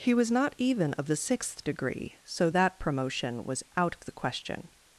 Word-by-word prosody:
He 245 -1 +5
was 240 -1 +4
not 260 +4 +3
even 240 - +2
of 145 - -4
the 155 - +2
sixth 230 +11 -1
degree, - - -4
so 175 -2 +2
that 185 +2 +4
promotion 130 -5 -2
was 130 -1 -3
out 175 -1 +2
of - - -20
the - - -11
question. - - -5
175 Hz, 195 wpm, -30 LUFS, 145-240 Hz, -, He